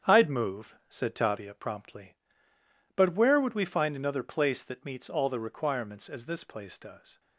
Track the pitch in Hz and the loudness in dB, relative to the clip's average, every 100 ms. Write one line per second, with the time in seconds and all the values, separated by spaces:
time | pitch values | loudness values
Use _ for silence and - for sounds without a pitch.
0 | - 214 175 131 107 98 110 - _ - | 8 6 6 0 -2 -4 -14 -20 _ -4
1 | 117 - 113 104 101 104 123 104 - 107 | -4 0 0 0 -8 -10 -8 -10 -12 -18
2 | 95 _ _ _ _ _ _ _ _ - | -18 _ _ _ _ _ _ _ _ 4
3 | 185 170 240 294 262 214 196 170 151 139 | 4 6 6 6 2 -2 -2 0 0 0
4 | 143 139 - - 147 127 - 127 147 127 | -2 -2 -4 2 2 2 -6 -10 -10 -10
5 | - 170 139 127 113 - 151 135 107 104 | -4 0 0 -2 -6 -4 -2 -2 -6 -8
6 | - 135 127 165 - 110 98 - 104 90 | -10 -10 -8 -8 -8 -12 -12 -14 -16 -18
7 | - - _ | -20 -20 _